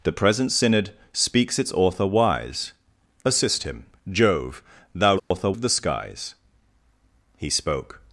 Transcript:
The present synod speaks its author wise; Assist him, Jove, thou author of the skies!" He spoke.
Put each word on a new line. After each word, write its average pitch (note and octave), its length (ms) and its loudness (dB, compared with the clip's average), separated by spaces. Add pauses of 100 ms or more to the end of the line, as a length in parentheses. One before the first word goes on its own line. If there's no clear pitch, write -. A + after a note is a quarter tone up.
The F2 80 0
present G#2+ 400 2
synod G#2+ 400 2 (220)
speaks - 460 0
its B2+ 120 -2
author F#2 360 2
wise; F2+ 680 0 (500)
Assist - 400 0
him, A#1+ 220 -10 (240)
Jove, F2+ 540 2 (320)
thou G2 200 4
author F#2+ 360 -2
of A#2 100 -6
the A#2+ 80 -2
skies!" - 640 -6 (1040)
He D2+ 120 -6
spoke. - 500 -4 (120)